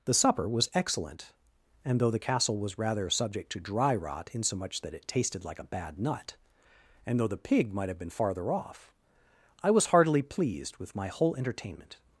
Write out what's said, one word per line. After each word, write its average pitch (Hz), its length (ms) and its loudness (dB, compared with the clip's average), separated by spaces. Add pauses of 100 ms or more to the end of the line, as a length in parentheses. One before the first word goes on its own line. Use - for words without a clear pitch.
The 131 100 2
supper 254 340 4
was 117 240 2
excellent; - 600 -2 (520)
and 123 160 2
though 117 100 6
the 113 60 -2
Castle 120 400 0
was 104 200 -4
rather 107 320 0
subject 104 420 -2
to 101 80 -6
dry 110 360 2
rot 80 380 -6
insomuch 95 480 -4
that 78 120 -8
it - 140 -12
tasted 98 380 -2
like 78 140 -10
a - 40 -12
bad 82 360 -8
nut, - 380 -4 (680)
and 120 140 0
though 113 80 2
the 104 100 -2
pig 175 360 2
might 98 160 -2
have 90 100 -6
been 85 100 -8
farther 98 420 -2
off, - 420 -6 (720)
I 190 80 4
was 214 160 6
heartily 160 360 8
pleased 104 540 -4
with - 180 -12
my 98 120 -2
whole 160 280 0
entertainment. 123 640 -8 (200)